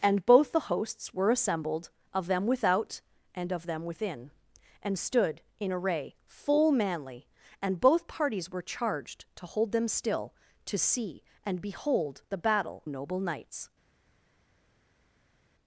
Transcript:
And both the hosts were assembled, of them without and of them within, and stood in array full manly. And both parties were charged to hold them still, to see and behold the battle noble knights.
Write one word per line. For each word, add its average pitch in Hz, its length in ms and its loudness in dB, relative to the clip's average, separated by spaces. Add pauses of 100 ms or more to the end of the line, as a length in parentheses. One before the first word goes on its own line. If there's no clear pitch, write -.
And 202 220 2
both 254 260 8
the - 200 0
hosts - 440 -4
were 190 180 2
assembled, 165 600 -2 (220)
of 185 140 -2
them 185 200 0
without 214 540 0 (340)
and 180 160 -6
of 170 160 -4
them 165 180 -4
within, 160 460 -6 (500)
and 196 160 -2
stood 185 440 0 (180)
in 190 120 -2
array 175 440 -2 (100)
full 302 460 2
manly. 165 560 -2 (340)
And 190 200 -2
both 302 260 6
parties 226 420 -2
were 180 120 -6
charged - 640 -6 (100)
to - 100 -14
hold 214 260 -2
them 233 160 0
still, 139 460 -4 (320)
to - 120 -4
see 196 460 -4 (220)
and 180 160 -4
behold 185 680 -2
the 196 80 -4
battle 175 480 -2
noble 151 340 -4
knights. 165 500 -6 (2000)